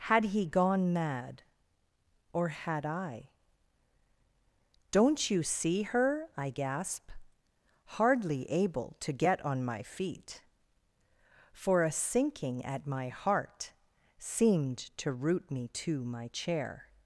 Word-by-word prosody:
Had 225 0 +6
he 210 -1 +1
gone 185 +2 +3
mad, 145 - -3 0.9
or 170 +1 +1
had 155 0 -4
I?" 170 +5 -6 1.6
Don't 270 +9 +5
you 185 -6 +2
see 170 +7 +1
her?" 270 +9 +2
I 140 0 -4
gasp, 140 +7 -4 0.7
hardly 215 - +2
able 170 0 -1
to 155 - -3
get 180 +8 +3
on 135 -3 -1
my 115 -4 -4
feet, 185 - -8 1.1
for 185 -3 +3
a 160 - +2
sinking 150 - 0
at 135 +2 -6
my 130 -2 -4
heart 200 +10 -1 0.4
seemed 165 - +3 0.2
to 150 - -2
root 155 +8 -1
me 125 -3 -4
to 150 -3 -3
my 120 -1 -7
chair. 150 +2 -4
165 Hz, 115 wpm, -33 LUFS, 135-195 Hz, 1.6 s, Had